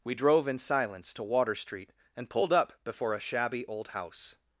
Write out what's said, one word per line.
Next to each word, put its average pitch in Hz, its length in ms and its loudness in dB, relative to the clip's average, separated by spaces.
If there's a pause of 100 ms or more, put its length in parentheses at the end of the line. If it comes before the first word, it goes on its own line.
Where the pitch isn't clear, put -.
We 123 120 -4
drove 143 320 6
in 135 100 -2
silence 113 560 -2
to 113 100 -8
Water 113 300 2
Street - 400 -10 (220)
and 123 140 -10
pulled 185 220 2
up 170 220 4 (100)
before 113 300 -2
a 104 60 -2
shabby 120 480 -2
old 107 220 -8
house. - 480 -10 (220)